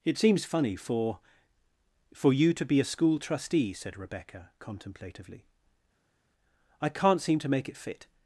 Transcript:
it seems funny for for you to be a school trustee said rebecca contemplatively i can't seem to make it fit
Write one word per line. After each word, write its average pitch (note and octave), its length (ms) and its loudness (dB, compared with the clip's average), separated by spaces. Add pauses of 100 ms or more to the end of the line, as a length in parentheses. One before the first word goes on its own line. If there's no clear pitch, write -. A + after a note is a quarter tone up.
it D#3 140 -2
seems G#3+ 300 4
funny C3 300 -2
for A2+ 440 -4 (920)
for C#3 200 4
you D#3+ 200 4
to E3+ 120 -4
be C#3 140 2
a B2+ 60 2
school D#3+ 340 0
trustee C3+ 540 -2
said - 240 -12
rebecca F#2 600 -14
contemplatively F#2+ 880 -14 (1300)
i D3+ 100 -2
can't F#3 320 2
seem D#3+ 160 2
to D3+ 100 -4
make C3+ 200 0
it - 80 -14
fit - 320 -12 (180)